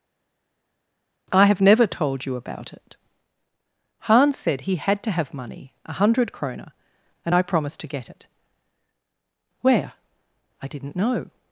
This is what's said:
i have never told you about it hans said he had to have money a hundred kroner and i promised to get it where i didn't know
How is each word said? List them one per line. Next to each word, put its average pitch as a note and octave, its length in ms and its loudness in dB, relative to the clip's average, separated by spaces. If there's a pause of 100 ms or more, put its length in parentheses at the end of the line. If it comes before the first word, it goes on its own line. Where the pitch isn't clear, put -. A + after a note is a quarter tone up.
(1300)
i F#3+ 140 6
have G3+ 160 2
never G#3+ 240 6
told C3+ 400 -4
you C3 100 -4
about - 380 -10
it - 220 -20 (1080)
hans C4 340 4
said C#3 240 -2
he F#3 160 -2
had G3+ 260 -2
to A3 80 -4
have D#3+ 220 -2
money C3 400 -12 (120)
a - 80 -12
hundred A3+ 380 2
kroner - 400 -8 (540)
and E3+ 100 2
i F3+ 100 4
promised D3+ 380 -2
to - 60 -10
get C3 220 -10
it - 220 -20 (1300)
where B3+ 320 2 (680)
i C#3 80 -8
didn't C#3 280 -8
know G3+ 320 -2 (240)